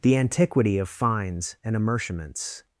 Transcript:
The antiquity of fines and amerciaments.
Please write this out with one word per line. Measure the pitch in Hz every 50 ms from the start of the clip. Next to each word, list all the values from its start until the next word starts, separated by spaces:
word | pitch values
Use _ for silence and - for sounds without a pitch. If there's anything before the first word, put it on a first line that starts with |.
The | - 131 131
antiquity | 131 127 123 - - 175 - - 135 113 104 98 98
of | 95 -
fines | - - 123 117 110 107 98 92 87 87 87 - - _ _
and | 113 110
amerciaments. | 107 107 113 117 113 - - 92 82 80 73 - - - - - - _ _ _ _